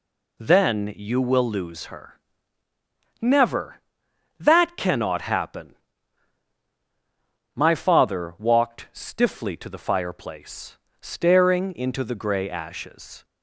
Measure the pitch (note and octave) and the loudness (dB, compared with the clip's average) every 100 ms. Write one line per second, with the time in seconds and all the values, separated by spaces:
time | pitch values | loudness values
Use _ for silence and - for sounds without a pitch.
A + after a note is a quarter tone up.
0 | _ _ _ _ A2+ F#3 D#3+ G#2+ G2+ F#2+ | _ _ _ _ 2 4 4 0 -4 -6
1 | G#2 B2 B2 B2+ B2 G#2 F2 E2+ - D#2+ | -2 -2 2 2 2 -2 -6 -10 -14 -14
2 | - _ _ _ _ _ _ _ _ _ | -16 _ _ _ _ _ _ _ _ _
3 | _ _ A#3 C#4+ A3+ A#2+ D#2+ - _ _ | _ _ 2 4 4 0 -6 -16 _ _
4 | _ _ _ _ E3+ E4+ E4+ - F#3+ C3 | _ _ _ _ 4 4 4 -2 -2 0
5 | G#2 F2 - G2+ E2 F2+ D#2+ _ _ _ | 0 -2 0 -2 -2 -10 -14 _ _ _
6 | _ _ _ _ _ _ _ _ _ _ | _ _ _ _ _ _ _ _ _ _
7 | _ _ _ _ _ B2 D#3 D#3+ - E3 | _ _ _ _ _ 0 2 2 2 4
8 | A#2+ F#2 E2+ F2 A2 A#2 A#2 - - - | 4 0 -6 -4 2 2 2 -6 -20 -18
9 | - - A#3+ - G#2+ E2 G2+ F2 - G2 | -16 -2 -2 0 -8 -6 -10 -8 -2 -2
10 | F2+ F2 F2 D#2 - - - _ _ _ | -2 -8 -12 -14 -16 -18 -18 _ _ _
11 | - - E3+ F#3 F3+ F3+ F#3+ - B2+ A#2+ | -18 -2 4 6 4 2 -2 -4 -4 -4
12 | A#2 A2 G#2+ G2 F#2+ E2+ D#2+ - F2 - | -6 -4 -2 -2 -2 -6 -8 -12 -16 -18
13 | - - _ _ | -20 -20 _ _